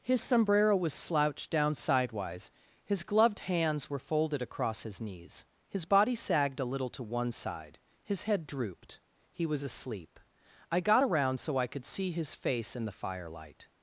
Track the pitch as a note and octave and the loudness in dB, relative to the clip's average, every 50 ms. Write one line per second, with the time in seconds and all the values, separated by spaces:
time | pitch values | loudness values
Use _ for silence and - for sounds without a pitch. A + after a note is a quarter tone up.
0 | _ - B3+ A#3+ - - B3+ A#3 A3 F#3 G3+ G#3 G#3+ G#3+ G#3 F#3 F3+ D#3 - - | _ 2 0 0 2 2 4 4 6 6 4 4 6 4 4 4 2 0 -2 -4
1 | - - F3 D3+ D3 D3+ C#3+ - - - - D#3 D3+ D3+ D3+ - - - C#3+ B2+ | -6 0 2 2 2 2 0 -4 -6 -2 0 2 2 2 0 0 0 2 4 4
2 | B2+ A#2 A2+ G#2+ F#2+ F2 F2 F#2 - - _ _ _ _ _ _ _ - G3+ E3+ | 2 0 -2 -6 -6 -6 -6 -10 -12 -16 _ _ _ _ _ _ _ -4 -4 -4
3 | - - G3+ G#3+ A3 A#3 G#3 - - - F3+ E3+ E3 D#3 D3+ D3 - - C#3+ C3+ | -2 2 4 6 6 4 4 -2 -4 0 0 2 2 2 0 -2 -2 -4 -6 -6
4 | - - D#3+ D3+ D#3+ D3+ D3+ C3 B2 - - - C3 A2+ A2 - - A2+ G2 - | -2 0 2 2 2 2 0 -2 -2 -4 -2 -2 -2 -2 -2 -4 -8 -10 -8 -6
5 | A2+ G#2+ F#2+ E2+ E2+ - - - - _ _ _ _ _ - F#3+ D#3+ _ G3+ G3 | -8 -8 -8 -10 -14 -16 -18 -20 -20 _ _ _ _ _ -6 -6 0 _ 6 6
6 | G#3+ B3 B3 - - - F3+ D3+ C#3+ C#3+ C3+ C#3 C3+ B2 C3 C3+ C3 B2 - - | 6 4 0 -4 0 0 2 2 2 2 0 -2 -2 -2 0 -2 -2 -4 -4 -6
7 | A#2+ G#2+ A#2 A#2+ A#2+ A#2+ A#2 - - G#2 F2 D#2+ D#2+ D2+ C#2+ _ _ _ _ _ | -6 -2 -2 0 0 0 -2 -4 -6 -6 -6 -6 -10 -14 -18 _ _ _ _ _
8 | _ - G3+ F3 - A3 G#3+ F#3 D#3 - C#3+ C3+ A#2+ G2 F2 _ - - - - | _ -6 -6 -4 0 -2 -2 -2 -2 -6 -4 -4 -4 -4 -4 _ -16 -20 -20 -20
9 | _ _ _ _ _ _ _ - E3+ D3+ D3+ C3+ C#3+ C3 - - - C3 A2+ F#2+ | _ _ _ _ _ _ _ -4 -2 0 0 -2 -2 -6 -8 -8 -6 -6 -6 -6
10 | E2 _ _ - _ _ _ _ _ _ - - - _ E3 F3+ E3+ G#3 G#3+ A#3+ | -8 _ _ -20 _ _ _ _ _ _ -20 -20 -6 _ -2 0 4 4 4 4
11 | C#4 A#3 F#3 D3+ C#3 C3 C3 B2 - - C#3 C3 B2+ B2 - C#3+ - - - - | 4 4 4 2 2 2 0 0 -2 -2 0 0 0 0 -4 -8 -10 -8 -6 -4
12 | F#3+ F#3 D#3 E3+ D#3+ - - - - D#3 B2+ A#2+ A2 - - B2 A2+ G#2+ F#2+ - | -4 -2 -2 -4 -4 -4 -8 -4 -2 -2 0 0 -2 -6 -6 -4 -4 -4 -4 -4
13 | - G2 F#2 F#2 F2 E2 D#2+ D#2+ D#2 D2+ C#2 _ - _ _ _ | -6 -6 -4 -6 -8 -8 -10 -10 -12 -14 -16 _ -20 _ _ _